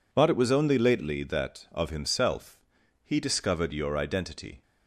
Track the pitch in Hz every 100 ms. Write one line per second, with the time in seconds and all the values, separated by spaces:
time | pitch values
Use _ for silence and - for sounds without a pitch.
0 | _ - 147 117 120 135 151 131 120 117
1 | 76 73 71 78 65 - - - 85 76
2 | 71 - 120 67 - _ _ _ _ _
3 | _ 147 143 - 104 85 82 73 73 73
4 | 76 92 87 - - - _ _